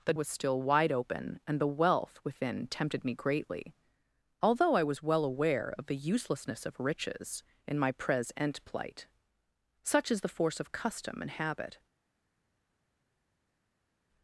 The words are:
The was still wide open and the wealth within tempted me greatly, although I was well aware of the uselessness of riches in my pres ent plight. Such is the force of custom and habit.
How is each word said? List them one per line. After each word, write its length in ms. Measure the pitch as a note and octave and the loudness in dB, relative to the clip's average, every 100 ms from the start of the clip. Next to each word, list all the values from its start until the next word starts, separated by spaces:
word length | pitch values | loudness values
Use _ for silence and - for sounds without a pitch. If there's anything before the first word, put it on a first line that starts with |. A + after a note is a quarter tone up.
The 80 | - | 0
was 160 | D#3 D3 | 0 -2
still 340 | - C#3 C3 | -2 0 0
wide 300 | C3 D3 D#3+ | 4 4 4
open 480 | C3 - - - - - | 2 0 -4 -6 -8 -4
and 140 | D3 | 0
the 60 | D3 | 0
wealth 540 | C#3+ E3+ D#3 - - | 4 4 4 0 -8
within 420 | D3 - B2+ G2+ A#2 | -10 -4 -4 -4 -6
tempted 380 | - D#3 C#3 | -2 -2 -2
me 100 | B2+ | -4
greatly, 600 | A#2+ C#3 D3 - - - _ _ _ _ _ _ _ | -2 0 -2 -2 -8 -8 _ _ _ _ _ _ _
although 340 | G3+ A#3+ F4 | 2 4 6
I 80 | A3 | 6
was 200 | D3 C#3 | 4 0
well 220 | D3+ D#3+ | 2 4
aware 500 | D3 C3 D#3+ B2+ - - | 4 2 2 2 0 -6
of 80 | D3 | -4
the 100 | C#3 | -4
uselessness 680 | D3 A#3+ - D3 - A2 | 0 -2 0 -4 -2 -6
of 160 | - - | -8 -4
riches 640 | C3 D#3+ - - - - _ _ - | -2 -2 -6 -8 -8 -10 _ _ -4
in 120 | D3 | 0
my 140 | C3+ | 0
pres 400 | - - B2+ A#2+ | 0 0 0 0
ent 300 | - D3 - | -2 -4 -4
plight. 440 | - - - - - _ _ _ _ _ _ _ | -8 -8 -8 -12 -20 _ _ _ _ _ _ _
Such 280 | - D4 - | 0 0 2
is 120 | G#3+ | -2
the 120 | F#3+ | -2
force 240 | - E3 - | 0 0 0
of 140 | - | -8
custom 480 | - A3+ - - - | -4 -4 -4 -10 -8
and 100 | C#3+ | -8
habit. 500 | - D#3 - - - _ _ _ _ _ _ _ _ _ _ _ _ _ _ _ _ _ _ _ _ _ _ _ _ | -4 -4 -4 -8 -12 _ _ _ _ _ _ _ _ _ _ _ _ _ _ _ _ _ _ _ _ _ _ _ _